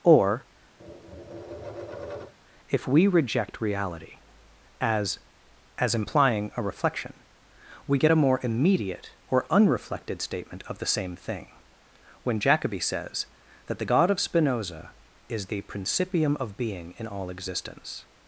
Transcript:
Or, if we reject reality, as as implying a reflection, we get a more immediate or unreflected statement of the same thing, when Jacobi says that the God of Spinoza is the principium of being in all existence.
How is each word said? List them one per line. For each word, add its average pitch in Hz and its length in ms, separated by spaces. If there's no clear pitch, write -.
Or, 120 440
if - 200
we 151 180
reject 143 540
reality, 98 580
as 110 400
as 113 160
implying 110 640
a 117 60
reflection, - 520
we 139 140
get 156 120
a 165 60
more 131 260
immediate 120 720
or 127 220
unreflected 127 720
statement 90 440
of - 120
the - 80
same 90 300
thing, - 360
when 110 180
Jacobi 135 400
says - 460
that 113 120
the 113 60
God 135 300
of 196 80
Spinoza 113 720
is 104 200
the 101 140
principium 147 760
of 107 200
being 90 400
in 113 120
all 98 200
existence. - 800